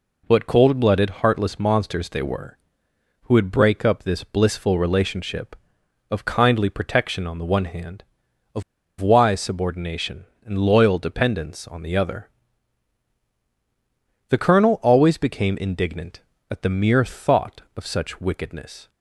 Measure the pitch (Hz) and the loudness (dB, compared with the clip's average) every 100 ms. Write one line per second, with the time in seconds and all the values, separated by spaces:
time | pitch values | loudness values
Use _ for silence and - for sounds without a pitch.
0 | _ _ _ 117 - 120 135 131 113 95 | _ _ _ 0 4 4 4 4 2 2
1 | 101 - 110 110 101 - 104 107 98 85 | 0 0 0 0 -4 -4 -2 0 -2 -6
2 | 87 - 67 58 - _ _ _ _ _ | -6 -8 -6 -8 -12 _ _ _ _ _
3 | _ _ _ 120 95 127 107 104 113 98 | _ _ _ 2 2 2 2 4 0 0
4 | - 87 - 98 107 - 104 90 87 95 | -4 -6 -4 0 0 0 -2 0 0 0
5 | 92 95 - 82 - - _ _ _ _ | -2 -6 -10 -10 -12 -20 _ _ _ _
6 | _ 107 - - 120 113 101 - - 131 | _ -8 -6 2 2 2 -2 -4 -2 -2
7 | - - 87 85 85 98 92 85 85 95 | -2 -8 -8 -8 -2 -2 -2 -10 -14 -16
8 | _ _ _ _ _ 107 - _ _ - | _ _ _ _ _ -12 -12 _ _ -4
9 | 95 120 117 95 - 90 92 87 85 82 | 4 6 6 0 -6 -4 -6 -6 -8 -8
10 | - - - _ - 98 98 110 110 92 | -10 -12 -20 _ -8 -2 2 4 4 2
11 | 98 - 123 92 76 - - 85 82 92 | -4 -2 -2 -2 -8 -14 -16 -14 -4 -2
12 | 87 101 - _ _ _ _ _ _ _ | -2 -6 -16 _ _ _ _ _ _ _
13 | _ _ _ _ _ _ _ _ _ _ | _ _ _ _ _ _ _ _ _ _
14 | _ _ _ 127 - 190 220 220 120 123 | _ _ _ 0 4 4 4 2 4 6
15 | 160 160 139 - 98 98 98 92 90 82 | 6 2 -4 -2 -2 -2 -6 -4 -4 -6
16 | 85 - _ _ _ - 98 95 104 127 | -14 -18 _ _ _ -6 -2 0 2 2
17 | 120 - - 127 - - _ - - - | 0 -4 0 0 0 -18 _ -16 -8 -6
18 | 82 - 92 90 78 80 - - - _ | -6 -6 -6 -6 -8 -12 -16 -20 -20 _